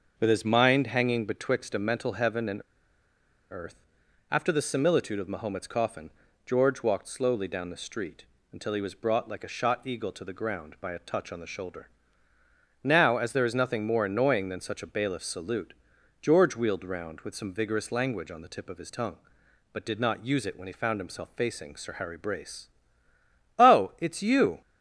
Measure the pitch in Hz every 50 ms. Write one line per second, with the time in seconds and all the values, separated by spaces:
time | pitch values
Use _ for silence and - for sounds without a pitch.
0 | _ _ _ _ 113 110 110 101 - 110 113 120 123 127 131 139 131 113 131 127
1 | 123 123 120 117 110 101 104 _ - - 131 120 - - - 104 101 110 120 113
2 | - 127 98 101 120 113 107 117 117 104 98 104 - _ _ _ _ _ _ _
3 | _ _ _ _ _ _ _ _ _ _ 101 92 85 85 - _ _ _ _ _
4 | _ _ _ _ _ _ - 151 - - 165 151 139 - - 135 139 175 170 139
5 | - - 107 101 92 - 98 - 113 104 98 92 - - - 120 113 107 - 80
6 | 76 80 - _ _ _ _ _ _ - 127 127 131 135 127 - - 113 101 92
7 | - - - - 131 127 123 104 98 90 95 92 90 87 87 - - - - 117
8 | 98 78 - - - _ _ _ _ _ - 98 - 110 104 104 98 95 - _
9 | - 113 110 117 - 110 107 95 - 101 - - 123 120 123 - - 131 123 113
10 | 110 95 - - 95 95 92 - 110 110 101 87 78 76 76 _ - 92 87 87
11 | _ - - 104 - - 92 85 82 - - - 95 90 - - - _ _ _
12 | _ _ _ _ _ _ _ _ _ _ _ _ _ _ _ _ - 131 151 170
13 | 165 123 117 117 117 117 - 135 123 117 110 131 127 127 123 110 107 110 117 117
14 | 104 98 98 113 127 143 131 101 95 92 92 90 - - 107 - - 87 _ 107
15 | 104 101 90 80 - - - 90 82 92 120 107 82 - - _ _ _ _ _
16 | _ _ _ _ - 147 156 180 185 147 - 113 120 110 98 85 90 92 92 87
17 | 85 82 80 - - 104 - - 110 98 90 107 110 101 110 107 - - 120 120
18 | 127 135 117 92 82 - 87 80 82 87 - 120 - - 90 85 87 - - -
19 | 120 101 80 - _ _ _ _ _ _ _ _ _ _ _ 110 - - 110 104
20 | 123 117 107 - 110 123 143 139 110 98 - 87 92 95 87 - - 113 110 101
21 | 90 82 - - 87 - _ - 120 117 - - - 73 76 - - - 85 -
22 | 95 85 85 82 90 104 98 80 - - - - - _ _ _ _ _ _ _
23 | _ _ _ _ _ _ _ _ _ _ _ - 240 262 220 120 95 92 - -
24 | 170 160 - - 202 214 262 277 190 98 80 - _ _ _ _